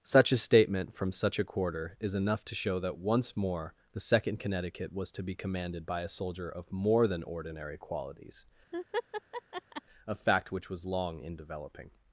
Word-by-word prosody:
Such 135 -2 +8
a 130 - +6
statement 110 -4 +6
from 95 -1 -2
such 100 +2 +1
a 105 - +3
quarter 85 -2 -3
is 105 -2 -3
enough 105 +2 +1
to - - -6
show 95 -3 0
that 90 -1 -4
once 115 +8 +1
more 90 -5 -3 0.2
the - - -6
Second - - +4
Connecticut 90 -3 -4
was 95 +1 -4
to - - -6
be 95 0 -6
commanded 90 -3 -5
by 85 +1 -3
a 85 - -5
soldier 90 -2 -3
of 90 +1 -11
more 110 +5 +5
than 90 -5 -2
ordinary 80 -3 -8
qualities, - - -9 1.6
a - - -4
fact - - +3
which 95 0 -6
was 90 -2 -7
long 90 -4 -3
in 85 -1 -10
developing. 75 -1 -12
95 Hz, 180 wpm, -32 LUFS, 85-100 Hz, 1.6 s, Such